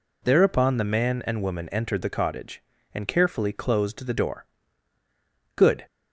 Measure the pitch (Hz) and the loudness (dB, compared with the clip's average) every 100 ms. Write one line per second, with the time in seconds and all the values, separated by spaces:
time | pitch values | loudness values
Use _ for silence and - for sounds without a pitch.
0 | _ _ - 147 190 135 131 127 104 110 | _ _ 2 4 4 4 2 2 0 0
1 | 120 127 - 113 95 87 85 107 117 98 | 0 -2 -4 -2 -2 -4 -4 -4 -2 -2
2 | 98 - 85 62 - - _ _ _ 107 | -2 -2 -2 -4 -12 -18 _ _ _ -8
3 | 104 170 180 - 104 - - 110 104 - | -2 0 0 0 -4 -4 0 0 0 -4
4 | 127 117 82 - - _ _ _ _ _ | -6 -2 -2 -4 -16 _ _ _ _ _
5 | _ _ _ _ _ - 170 65 - _ | _ _ _ _ _ 4 4 4 -8 _
6 | _ | _